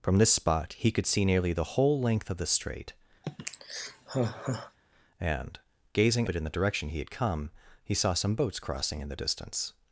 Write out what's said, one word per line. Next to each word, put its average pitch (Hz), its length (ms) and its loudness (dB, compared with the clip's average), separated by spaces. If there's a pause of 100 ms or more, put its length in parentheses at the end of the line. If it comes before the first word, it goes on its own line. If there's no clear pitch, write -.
From 92 160 4
this 110 160 8
spot 80 400 0
he - 180 2
could 98 140 0
see 101 200 2
nearly 92 280 4
the 85 100 0
whole 139 360 2
length 117 300 0
of 92 80 -4
the 87 80 -2
strait, - 480 -4 (2250)
and, 69 400 -4 (340)
gazing 113 380 4
it 85 60 -4
in 78 80 -2
the 80 60 -4
direction 90 400 0
he 78 100 -4
had - 120 -8
come, 80 380 -2 (340)
he 104 100 -2
saw 92 200 2
some 101 220 0
boats 117 240 -2
crossing 71 420 -6
in 71 80 -6
the 69 60 -6
distance. - 580 -6 (180)